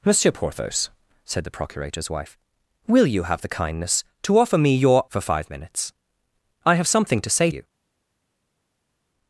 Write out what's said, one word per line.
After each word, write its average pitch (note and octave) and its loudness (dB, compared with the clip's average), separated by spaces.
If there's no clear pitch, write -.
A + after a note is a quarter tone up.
"Monsieur G3+ 4
Porthos," - -6
said - -6
the D#2+ -14
procurator's C#2+ -8
wife, D2+ -8
"will A#3+ 4
you G2+ 0
have E2+ -2
the - -8
kindness E2 -4
to G3+ 4
offer A#3 2
me D3 4
your B2+ 4
for - -4
five D#2 -4
minutes? - -10
I E3+ 4
have E3+ 0
something F#3+ 0
to G#2 -10
say E3+ 2
you." C#3+ -10